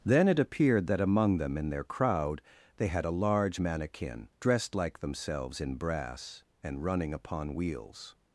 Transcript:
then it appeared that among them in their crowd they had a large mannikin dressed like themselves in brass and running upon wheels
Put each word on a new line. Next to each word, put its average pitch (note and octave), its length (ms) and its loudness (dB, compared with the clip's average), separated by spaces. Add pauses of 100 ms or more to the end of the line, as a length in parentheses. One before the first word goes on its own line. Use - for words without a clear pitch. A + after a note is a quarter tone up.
then D3 240 6
it F#3 120 6
appeared B2 480 4
that G2 140 2
among G2+ 360 4
them C#2+ 200 -2
in D2+ 120 -2
their C#2+ 140 -4
crowd D#2+ 580 -2 (360)
they A2 100 0
had E2 180 -2
a E2 60 -2
large G2+ 500 0
mannikin D2+ 680 -4 (120)
dressed B2 340 2
like F2 260 -2
themselves C#2 600 -6
in C2+ 160 -4
brass C2+ 680 -6 (180)
and C#2+ 220 -6
running E2+ 300 0
upon D2+ 420 -6
wheels D2 640 -6 (180)